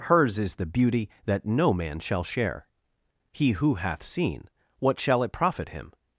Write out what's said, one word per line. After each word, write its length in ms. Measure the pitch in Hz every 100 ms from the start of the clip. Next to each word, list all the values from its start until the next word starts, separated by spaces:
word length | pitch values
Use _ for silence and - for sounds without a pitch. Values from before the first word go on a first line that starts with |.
Hers 340 | - 170 135 101
is 160 | 101
the 100 | -
beauty 440 | 85 120 123 117 107 _
that 200 | - 98
no 280 | 104 117 170
man 260 | 90 82 78
shall 240 | - 92
share. 440 | 87 - 104 - _ _ _ _ _ _ _
He 200 | - 143
who 240 | 92 147
hath 280 | 101 92 78
seen, 460 | - - 147 71 - _ _ _
what 200 | 131 131
shall 220 | - 123
it 100 | 120
profit 380 | - 175 - 82
him? 220 | 76 57 _ _